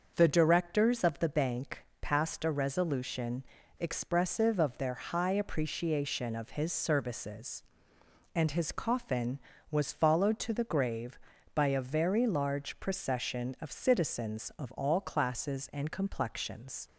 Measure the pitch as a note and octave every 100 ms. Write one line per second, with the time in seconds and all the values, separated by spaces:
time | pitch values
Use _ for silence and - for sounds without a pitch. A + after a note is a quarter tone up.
0 | _ - E3 F3 D#3+ E3+ - G#3+ A3+ B3
1 | E3+ D3 D#3+ - C3 B2 C#3 - - _
2 | - D3 D#3+ - D#3+ C#3+ C#3 F3+ F3 C3+
3 | B2+ - A#2+ B2+ - - - - - -
4 | - F3 F3+ - A3+ G3+ D3 - C3 B2+
5 | - F3 F3+ G3+ G3+ - D#3 - E3+ D3+
6 | C#3+ - A#2+ A2+ A2+ - E3 - - D3
7 | B2 A#2 G#2 G#2 - - - _ _ _
8 | - _ _ F3 D#3+ D3+ D#3+ - - B3
9 | - B2 A#2+ C#3 - - - D3+ D3 -
10 | D#3 E3 G3+ A3 - A3 A#3 D3+ B2 A#2
11 | A#2+ - - - - - C#3+ C3+ B2+ D#3
12 | E3+ G#3 B3 D#3+ C#3+ C#3 - - - -
13 | - B2+ - B2 B2 B2+ - - - -
14 | D#3 - A2 A2 - - C3 - C#3 F3
15 | - - B2+ B2+ - C3+ - C#3+ D3 -
16 | G3 - A#2+ - - - C3 - -